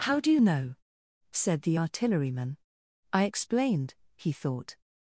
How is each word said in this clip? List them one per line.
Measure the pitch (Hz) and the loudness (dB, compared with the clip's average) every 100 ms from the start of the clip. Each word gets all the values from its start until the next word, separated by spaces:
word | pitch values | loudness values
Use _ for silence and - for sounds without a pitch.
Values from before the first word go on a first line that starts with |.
"How | - 285 | 0 0
do | 302 | 4
you | 311 | 4
know?" | 214 147 131 131 _ _ _ _ _ | 4 4 -2 -10 _ _ _ _ _
said | - - 156 | -4 -2 0
the | 170 | 0
artilleryman. | 165 165 - 240 175 135 127 127 143 _ _ _ _ _ | 0 -2 -2 0 0 0 -4 -6 -10 _ _ _ _ _
I | 190 | 0
explained. | 202 - - 240 269 170 135 _ _ | 0 -4 -4 -2 0 0 -2 _ _
He | _ 165 | _ -6
thought. | 143 143 127 - - _ _ | -4 -4 -6 -10 -20 _ _